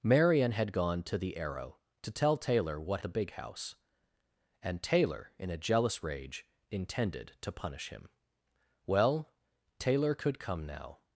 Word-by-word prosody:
Marion 135 Hz, 0 st, +7 dB
had 110 Hz, -1 st, 0 dB
gone 85 Hz, -1 st, 0 dB
to 80 Hz, -, -2 dB
the 95 Hz, -2 st, -4 dB
Arrow, 75 Hz, -4 st, -6 dB, 0.2 s
to -, -, -7 dB
tell 150 Hz, +7 st, +4 dB
Taylor 115 Hz, -, +1 dB
what 80 Hz, -, -3 dB
the -, -, -4 dB
big -, -, -2 dB
house, -, -, -8 dB, 0.8 s
and 90 Hz, -1 st, -5 dB
Taylor, 165 Hz, -, +3 dB
in 95 Hz, -, -6 dB
a 85 Hz, -, -3 dB
jealous 115 Hz, +6 st, +2 dB
rage, 70 Hz, -4 st, -7 dB, 0.2 s
intended 100 Hz, +1 st, -3 dB
to -, -, -6 dB
punish -, -, -7 dB
him. -, -, -15 dB, 0.8 s
Well, 135 Hz, +11 st, +4 dB, 0.5 s
Taylor 140 Hz, +3 st, +3 dB
could 145 Hz, -2 st, -1 dB
come 85 Hz, -5 st, -5 dB
now. 75 Hz, -1 st, -11 dB
100 Hz, 150 wpm, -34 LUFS, 85-130 Hz, 0.8 s, Marion